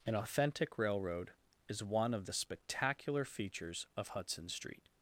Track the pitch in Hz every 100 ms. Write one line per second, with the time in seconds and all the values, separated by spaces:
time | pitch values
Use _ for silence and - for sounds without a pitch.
0 | - 107 110 - 143 - 160 - 107 101
1 | 92 87 90 - _ _ - 107 104 110
2 | 117 113 95 - - 90 - - 135 139
3 | - 143 135 - 98 - 85 85 - -
4 | 104 98 92 - 87 - - - _ _